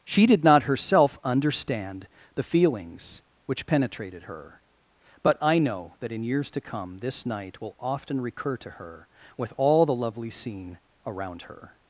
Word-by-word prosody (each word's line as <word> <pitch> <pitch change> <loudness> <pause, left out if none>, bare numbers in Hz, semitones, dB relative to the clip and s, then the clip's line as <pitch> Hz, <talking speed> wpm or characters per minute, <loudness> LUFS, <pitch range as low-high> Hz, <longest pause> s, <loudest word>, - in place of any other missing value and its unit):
She 205 +1 +5
did 220 -9 +5
not 150 -3 +8
herself 140 +2 +3
understand 125 -8 -2 0.3
the - - -3
feelings 130 - -1 0.2
which - - -5
penetrated 110 - -2
her, - - -16 0.6
but - - +4
I 155 +2 +4
know 95 - -2
that 120 -2 -8
in 115 0 -6
years 135 +4 -2
to 140 - -6
come 95 -4 -10
this 130 +1 -2
night 100 -5 -8
will 110 -3 -11
often 135 +1 -5
recur 125 +2 -6
to - - -14
her 80 -1 -17 0.3
with - - -7
all 155 +5 +5
the 140 - 0
lovely 115 -1 -6
scene 95 -7 -7 0.3
around 95 -2 -9
her. - - -19
120 Hz, 160 wpm, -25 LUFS, 95-140 Hz, 0.6 s, not